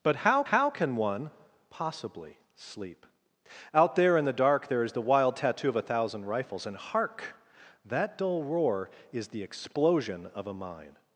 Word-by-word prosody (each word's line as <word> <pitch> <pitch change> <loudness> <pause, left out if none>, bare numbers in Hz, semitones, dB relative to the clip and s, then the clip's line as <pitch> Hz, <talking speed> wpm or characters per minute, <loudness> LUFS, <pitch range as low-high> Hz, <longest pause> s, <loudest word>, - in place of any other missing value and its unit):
But 150 -2 +3
how 220 - +5
how 285 +1 +4
can 165 - -2
one 110 +7 -2 0.4
possibly - - -9 0.2
sleep? 95 -5 -14 0.7
Out 160 +3 +6
there 180 -2 +6
in 155 - +2
the 135 - +1
dark 140 +2 +3
there 120 -3 +1
is 115 - -4
the 120 - -3
wild 130 +1 +4
tattoo 140 - 0
of 130 - -2
a - - +2
thousand 110 -3 -3
rifles; 105 -2 -5
and 105 - -8
hark! 220 - -4 0.5
that 210 0 -2
dull 180 -4 -1
roar 140 - -1 0.2
is 110 -4 -6
the 110 -3 -8
explosion 125 - -1
of 100 0 -9
a 100 - -7
mine. 90 -5 -13
130 Hz, 170 wpm, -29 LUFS, 105-160 Hz, 0.7 s, Out